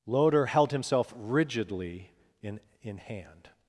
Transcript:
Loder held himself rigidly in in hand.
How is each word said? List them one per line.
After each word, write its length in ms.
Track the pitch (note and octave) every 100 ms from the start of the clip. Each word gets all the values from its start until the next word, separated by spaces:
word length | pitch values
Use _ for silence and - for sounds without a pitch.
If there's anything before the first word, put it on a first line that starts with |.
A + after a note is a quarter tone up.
Loder 420 | - B2+ D#3 D3 B2+
held 240 | D3+ D3
himself 420 | C#3+ - C3 A#2
rigidly 960 | A#2+ G#2+ C#3 D#3 A#2 G#2 F#2+ F2+ F2 F#2 _ _ _
in 180 | G#2 G#2+ _ _
in 160 | A2 G2
hand. 540 | - G#2+ D#2 D#2+ - _